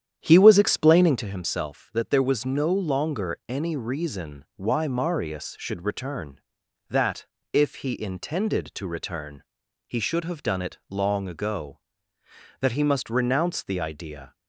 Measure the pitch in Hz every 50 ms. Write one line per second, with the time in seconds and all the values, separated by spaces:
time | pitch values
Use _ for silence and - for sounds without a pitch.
0 | _ _ _ _ - - 165 185 190 220 202 190 208 - - - - 156 160 180
1 | 180 170 135 - - 98 104 92 87 - - 90 80 73 73 - - _ _ 113
2 | 110 _ - 135 131 127 135 113 - 131 135 143 147 165 185 202 185 156 135 135
3 | 156 160 147 110 95 85 82 _ _ - 120 139 160 170 160 139 110 113 131 151
4 | 170 156 107 95 82 76 73 69 71 _ _ - 92 107 123 151 160 147 127 123
5 | 135 165 180 135 90 78 78 76 - - - - - - 113 85 87 104 - -
6 | 123 135 147 113 80 71 69 - _ _ _ _ _ _ _ _ _ _ 107 135
7 | 123 107 90 - - _ _ _ _ _ - 143 147 139 - - - 135 120 -
8 | 104 98 92 90 - - 147 185 214 214 135 95 78 - _ - 101 87 85 80
9 | - - 90 80 76 73 73 69 _ _ _ _ _ _ _ _ _ _ - 120
10 | - - - 170 170 165 175 143 - 117 98 92 90 87 - _ _ _ 98 98
11 | 98 101 104 101 98 92 85 - 104 107 107 87 76 71 67 _ _ _ _ _
12 | _ _ _ _ _ _ - - - - _ _ - 131 117 139 147 147 143 135
13 | - - 113 123 123 123 127 143 170 180 170 - - - 98 90 82 80 78 71
14 | 87 78 73 69 67 69 _ _ _